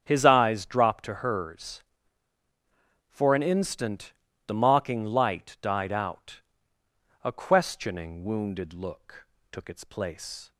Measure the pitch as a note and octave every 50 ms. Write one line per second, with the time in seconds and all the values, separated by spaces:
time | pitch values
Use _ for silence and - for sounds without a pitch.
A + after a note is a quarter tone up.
0 | _ - D3+ C#3 C3 C#3+ C3 B2+ A#2+ A2 A2 G#2 - - - B2 A#2 A2+ G#2 -
1 | - - G#2 - - B2+ A2 F#2+ E2+ D#2+ E2 - - - - - _ _ _ _
2 | _ _ _ _ _ _ _ _ _ _ _ _ _ _ _ _ _ _ _ _
3 | _ _ _ - C#3+ C#3 C#3 C#3 D3 F3 F#3 G3 F#3+ - - - B2 A2 G#2 F#2+
4 | - - _ _ _ _ _ _ _ - G#2 A2 A#2+ B2+ C3+ C#3+ - - B2 A2+
5 | G#2+ G#2+ A2+ C3 B2+ A2 F#2 E2+ _ - - _ - G#2+ G2 G2+ F#2+ F#2+ G2+ G#2
6 | G2+ F#2 - _ _ - - - _ _ _ _ _ _ _ _ _ _ _ _
7 | _ _ _ _ - B2+ - - - - F#3+ F#3 E3+ - - _ - A2 F2+ F2
8 | E2 E2 E2 E2+ F2+ G#2 A2 G#2+ G#2 G2+ F#2+ F#2 F2+ D#2 E2+ F2 F#2 F2+ D#2 _
9 | _ - - - - _ _ _ _ _ - - - - F2+ - - _ - -
10 | G2 F2 D#2+ - - - - - - _ _